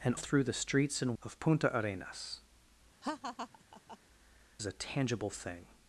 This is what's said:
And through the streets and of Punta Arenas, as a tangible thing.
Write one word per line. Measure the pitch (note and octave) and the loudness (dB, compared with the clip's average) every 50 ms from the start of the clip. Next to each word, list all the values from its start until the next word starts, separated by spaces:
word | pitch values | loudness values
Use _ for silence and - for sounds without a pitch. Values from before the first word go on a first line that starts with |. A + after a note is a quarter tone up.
| - | 2
And | B2 A#2+ | 2 0
through | - - - - C#3 C3 | 0 -2 2 4 4 4
the | B2 A2 | 4 0
streets | - - - - C#3 C#3 C#3+ - - | -2 -2 2 4 4 4 4 0 -2
and | C3+ B2+ A#2 - - | 0 0 -2 -2 -6
of | G#2+ - - | -12 -10 0
Punta | - D#3+ D#3+ D3+ - C3+ - | 4 4 6 6 4 2 2
Arenas, | A#2+ G#2+ G#2 G2 F#2 - - - - - - - - - _ - - - - - - - - - - - C#4 D#4 C#4 - A#3+ A#3+ - - - - - - _ - G#3 - - A3+ - - - - - - - - - - - - - | 2 0 0 -2 -4 -8 -10 -10 -10 -10 -10 -10 -14 -14 _ -20 -20 -20 -20 -20 -20 -20 -20 -20 -8 -6 -6 -6 -4 -6 -8 -6 -8 -10 -10 -10 -20 -20 _ -20 -20 -18 -18 -18 -18 -18 -20 -20 -20 -20 -20 -20 -20 -20 -20 -12 -6
as | G#2+ | -6
a | G2 | -6
tangible | - - - - - C#3+ C3+ A#2 A#2+ G2 G#2 G2+ | -4 -4 -8 -2 2 2 2 2 2 0 0 -4
thing. | - - - F#2+ F2 F2 - - - - - | -4 -4 -6 -8 -8 -8 -12 -18 -20 -20 -20